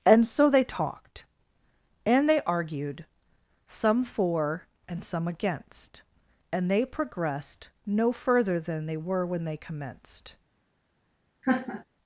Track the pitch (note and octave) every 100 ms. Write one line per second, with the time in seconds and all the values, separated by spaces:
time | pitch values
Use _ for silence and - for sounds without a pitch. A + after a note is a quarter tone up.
0 | - A3+ A3+ - D4 C4 B3 - D3 -
1 | _ - - _ _ _ _ _ _ _
2 | - B3+ D4 D#4 - F3 D#3+ D3 C#3+ C#3+
3 | - _ _ _ _ _ _ - A3 A#3
4 | B3 - F3+ E3 D3+ E3 - _ - E3+
5 | - E3+ E3+ E3+ G3+ D#3 - - - -
6 | _ _ _ _ _ F3+ F3+ G3 - -
7 | D4 - E3 C#3+ - - - _ - G#3
8 | A#3 B3 - B3 G3 F3 D#3+ D#3 D#3 D#3
9 | E3 F#3 F3 F3 E3 D3+ - D3+ C3+ -
10 | - - - - _ _ _ _ _ _
11 | _ _ _ _ - B3+ - - - _